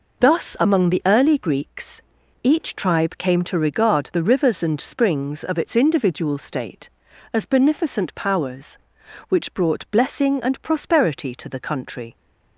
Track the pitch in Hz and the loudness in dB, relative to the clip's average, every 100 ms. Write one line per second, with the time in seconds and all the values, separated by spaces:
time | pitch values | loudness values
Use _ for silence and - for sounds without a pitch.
0 | _ _ 254 330 - - 175 196 180 175 | _ _ 4 4 -2 -2 2 4 4 2
1 | 185 214 277 294 175 139 - - - - | 2 4 4 2 0 -2 -4 -12 -14 -14
2 | _ _ _ _ 247 311 - - 190 165 | _ _ _ _ 2 2 0 -4 0 2
3 | 160 - 190 175 175 175 156 - 226 156 | 0 -2 0 0 0 0 0 2 2 2
4 | 135 175 165 262 269 202 165 151 - - | 0 -2 2 2 2 0 -2 -2 -6 0
5 | 226 143 143 147 - 170 160 226 294 311 | 0 0 -4 -6 -4 -4 0 2 2 2
6 | 202 - 156 143 - 135 113 - - _ | 0 0 -4 -4 -6 -8 -8 -12 -20 _
7 | _ - - 226 - 269 277 302 311 - | _ -20 -6 -4 0 2 4 2 -2 -2
8 | 185 - - 196 135 127 - - _ _ | -4 -4 -2 -2 -2 -8 -18 -20 _ _
9 | - - - - - - 170 - - 214 | -20 -20 -2 -2 -2 -2 0 -2 0 0
10 | 262 - 277 277 262 262 - 311 - 330 | 0 0 0 0 -2 -4 -2 -4 2 2
11 | 190 135 131 123 127 127 - 143 - - | 2 -2 -8 -8 -10 -8 -6 -6 -6 -12
12 | 117 _ _ _ _ | -12 _ _ _ _